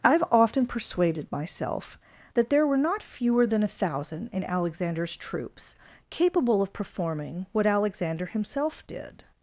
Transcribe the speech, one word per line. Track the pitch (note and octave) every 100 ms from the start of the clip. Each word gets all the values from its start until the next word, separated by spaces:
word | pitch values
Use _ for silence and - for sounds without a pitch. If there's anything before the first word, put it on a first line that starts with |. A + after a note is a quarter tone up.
I | B3+
have | E4 -
often | A3+ A3+ C#4
persuaded | B3 A#3 - - E3+ D#3+ -
myself | C#3+ D#3 - B2+ - - - _ - -
that | - A#3
there | C#4+ D4+
were | C4+
not | D#4 G#4
fewer | - - A#3+ A#3+
than | A#3 G#3+
a | G#3
thousand | - F3+ C#3+ D3+ D#3 -
in | F#3+
Alexander's | F#3 F3+ F3 D#3+ F3 E3 E3+ -
troops | - - A#2+ - - - - - _
capable | - F4 F4+ A#3+ G3+
of | G3
performing | - G3 - E3+ D3+ D3 E3+ F#3+
what | G#3+ G#3
Alexander | G#3 G#3 - E3 E3 F3+
himself | G#3+ G#3 C#4 D#4 - -
did. | - - - - _